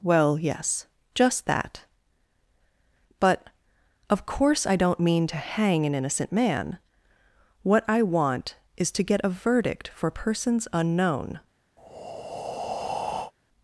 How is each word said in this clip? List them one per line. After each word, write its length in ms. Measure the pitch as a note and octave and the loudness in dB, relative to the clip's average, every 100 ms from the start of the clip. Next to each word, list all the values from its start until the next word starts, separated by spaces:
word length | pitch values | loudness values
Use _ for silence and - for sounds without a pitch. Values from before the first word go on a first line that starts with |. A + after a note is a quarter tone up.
"Well, 360 | F3+ E3 D3+ D3+ | 4 4 4 2
yes, 480 | D#3+ - - - - _ _ | -2 -4 -4 -6 -8 _ _
just 320 | - B3+ - | 2 2 2
that. 380 | - - - - _ _ _ _ _ _ _ _ _ _ _ _ _ _ | -2 -2 -4 -14 _ _ _ _ _ _ _ _ _ _ _ _ _ _
But, 320 | F#3+ - - _ _ _ _ _ _ | 2 2 -4 _ _ _ _ _ _
of 160 | G3+ | -2
course 400 | - - C#4 D4+ | -2 0 2 2
I 100 | - | 0
don't 240 | F#3+ F3+ - | 2 2 2
mean 280 | E3+ E3+ E3 | 2 2 0
to 80 | D3+ | -4
hang 480 | - - G#3 E3 | -6 -2 2 2
an 100 | D3+ | 0
innocent 380 | C#3+ C3+ - - | -2 -2 -4 -2
man! 460 | G3 B3+ - D2+ F#3 _ _ _ _ _ _ _ _ | 0 0 0 -6 -12 _ _ _ _ _ _ _ _
What 200 | F#3+ A3 - | 2 2 4
I 160 | A3+ | 0
want 540 | G#3 E3+ C#3+ B2+ - - _ - | 2 2 0 -2 -8 -18 _ -4
is 120 | F3+ | -4
to 120 | - | -2
get 160 | F3+ G3+ | 0 0
a 80 | G3+ | 0
verdict 580 | F3+ A3+ B3 G3+ - - | 0 2 2 0 -6 -12
for 200 | - E3 | -4 -4
persons 600 | - - A3 B3 A#3 - | -2 -4 -2 0 -2 0
unknown." 680 | E3+ E3 E3+ F#3 C#3 - - _ _ _ _ - - - - - - - - - - - - - - - _ _ _ | 0 2 2 2 0 -6 -12 _ _ _ _ -20 -18 -14 -14 -12 -10 -10 -8 -6 -6 -4 -4 -4 -6 -8 _ _ _